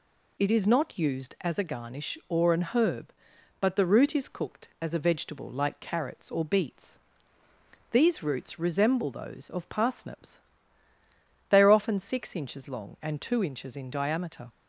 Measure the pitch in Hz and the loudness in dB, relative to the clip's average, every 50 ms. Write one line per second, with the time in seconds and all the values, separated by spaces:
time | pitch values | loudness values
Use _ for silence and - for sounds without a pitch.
0 | _ _ _ _ _ _ _ - 196 190 226 226 185 208 233 269 320 - - - | _ _ _ _ _ _ _ -2 2 2 2 2 4 4 4 4 2 -2 -2 -2
1 | 165 143 131 131 131 - - _ - 175 165 - 190 151 139 120 117 117 123 143 | -2 0 0 -4 -8 -12 -14 _ -4 -2 -2 -2 -4 -4 -6 -8 -8 -8 -8 -8
2 | 147 - - - _ _ 170 165 170 175 165 170 180 - - 240 233 190 131 117 | -8 -8 -10 -10 _ _ 0 2 4 4 4 2 0 0 0 2 2 2 0 -4
3 | - _ _ _ _ _ _ - _ _ _ _ - 190 190 - 190 170 196 233 | -8 _ _ _ _ _ _ -20 _ _ _ _ -2 0 2 2 2 6 6 6
4 | 277 285 - 285 262 - - - 160 127 _ - - - _ _ 165 160 156 160 | 6 4 2 -4 -4 -4 -6 -6 -6 -6 _ -18 -20 -20 _ _ -4 -2 -2 2
5 | 143 170 170 147 - - 147 127 117 110 117 131 143 143 - _ - - - 170 | 2 2 2 2 -4 -8 -8 -10 -10 -8 -4 -2 -2 -2 -2 _ -8 -4 -4 -4
6 | 143 123 - _ - - - 165 160 151 196 196 160 - _ - - - - _ | -4 -4 -8 _ -14 -6 -4 -4 -2 0 0 0 0 -2 _ -16 -20 -20 -20 _
7 | _ _ _ _ _ _ _ _ _ _ _ _ _ _ - _ _ _ - 247 | _ _ _ _ _ _ _ _ _ _ _ _ _ _ -20 _ _ _ 2 4
8 | 302 349 330 - 180 151 139 131 - - - - 165 175 160 190 208 233 262 247 | 4 4 2 0 -2 -2 -2 -2 -4 -10 -8 -4 -2 -2 2 4 4 4 4 0
9 | 160 143 113 - - - 117 - - - - 180 - _ - - 220 262 254 - | -2 -4 -6 -6 -8 -8 -10 -12 -12 -8 -8 -8 -8 _ -2 0 0 0 -2 -4
10 | - - - _ - - - - _ _ _ _ _ _ _ _ _ _ _ _ | -12 -12 -12 _ -16 -18 -18 -18 _ _ _ _ _ _ _ _ _ _ _ _
11 | _ _ _ _ _ _ _ _ _ _ - 196 202 202 208 214 - - 208 190 | _ _ _ _ _ _ _ _ _ _ 6 8 10 10 8 6 6 0 -2 -2
12 | - - - 247 - - - 185 143 127 - 139 135 - 131 113 101 110 113 _ | -2 -4 -4 -4 -4 -6 -6 -6 -6 -6 -8 -12 -10 -8 -8 -8 -8 -10 -14 _
13 | - 156 151 143 - - 240 240 202 151 135 - - 135 117 143 131 127 123 143 | -4 -4 -4 -4 -2 -2 0 0 0 -2 -4 -8 -10 -10 -8 -8 -8 -6 -4 -2
14 | 139 147 156 170 180 165 - - 120 113 _ _ _ | -2 0 -2 -2 -4 -6 -10 -12 -16 -16 _ _ _